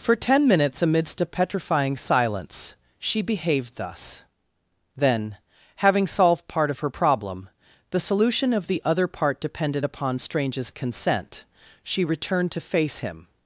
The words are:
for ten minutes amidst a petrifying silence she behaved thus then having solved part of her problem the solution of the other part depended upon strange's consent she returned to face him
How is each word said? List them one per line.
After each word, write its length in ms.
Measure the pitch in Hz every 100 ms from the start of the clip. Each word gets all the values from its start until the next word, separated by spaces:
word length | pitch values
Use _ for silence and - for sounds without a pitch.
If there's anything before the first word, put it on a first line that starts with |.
for 140 | -
ten 320 | 233 - 277 285
minutes 340 | 175 147 -
amidst 400 | 160 160 160 -
a 60 | 175
petrifying 680 | - 180 190 - 156 135
silence 760 | 135 - 139 117 101 85 - - - _ _
she 240 | - 220
behaved 540 | 190 214 170 139 120
thus 480 | - 90 - - - _ _ _ _ _ _ _ -
then 400 | 139 113 107 101 _ _ _
having 320 | - 196 196 190
solved 400 | - 180 170 -
part 240 | 165 147
of 80 | 139
her 100 | 147
problem 640 | - 165 127 101 92 98 _ _ _ _
the 80 | 180
solution 540 | - 202 233 - 254
of 140 | 226 170
the 140 | 185
other 240 | - 165 180
part 320 | - 147 135
depended 440 | 151 - 151 143
upon 360 | 120 - 135 127
strange's 500 | - 156 139 131 123
consent 760 | - 127 - 180 110 - - - _ - _
she 220 | - -
returned 460 | 160 160 - 185 180
to 100 | 165
face 380 | - 175 156 -
him 280 | 107 80 87 _